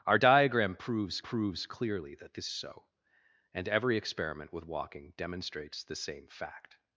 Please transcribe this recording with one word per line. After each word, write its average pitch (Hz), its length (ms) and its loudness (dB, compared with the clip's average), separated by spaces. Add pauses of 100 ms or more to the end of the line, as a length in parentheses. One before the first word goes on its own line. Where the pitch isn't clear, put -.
Our 104 120 6
diagram 120 600 6
proves 107 460 -2
proves 104 460 -2
clearly 90 500 -6
that - 180 -18
this - 160 -8
so - 360 -12 (640)
and 92 160 -6
every 110 280 4
experiment 78 560 -4
with 82 120 -8
walking 73 520 -8
demonstrates 87 680 -8
the - 100 -10
same 71 320 -10
fact. - 520 -14 (180)